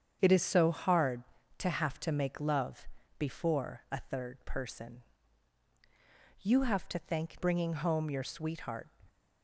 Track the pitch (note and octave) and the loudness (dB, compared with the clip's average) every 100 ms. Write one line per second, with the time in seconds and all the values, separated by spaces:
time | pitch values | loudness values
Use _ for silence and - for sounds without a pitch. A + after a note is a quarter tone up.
0 | _ _ F#3 F3+ - F#3 E3 D#3+ - F3 | _ _ 6 6 6 4 4 2 2 4
1 | C#3 B2 - - _ - F#3 D3 D3+ - | 4 -2 -10 -20 _ -6 -4 0 -2 -2
2 | - D3 C#3 - D3+ C#3+ C3 B2 - - | -2 0 -2 -2 0 0 0 -6 -12 -12
3 | _ - C#3+ - E3+ D3+ - - _ C3 | _ -6 -6 -2 0 0 -2 -10 _ -8
4 | - C3 B2 B2+ - C3+ B2+ - A#2+ A#2+ | -6 -6 -6 -10 -4 -2 -2 -10 -14 -14
5 | - _ _ _ _ _ _ _ _ _ | -20 _ _ _ _ _ _ _ _ _
6 | _ - - - F#3+ C4 B3+ G3 - - | _ -20 -20 -8 2 4 4 0 -2 -8
7 | - D#3+ D#3+ - F3+ F3 E3 D#3 E3 D#3+ | -2 -4 -4 -2 0 2 0 0 0 0
8 | D#3 C#3 B2 - D#3+ E3 - A2+ - _ | 0 -4 -6 -6 -6 -4 -8 -8 -10 _
9 | - _ _ _ | -20 _ _ _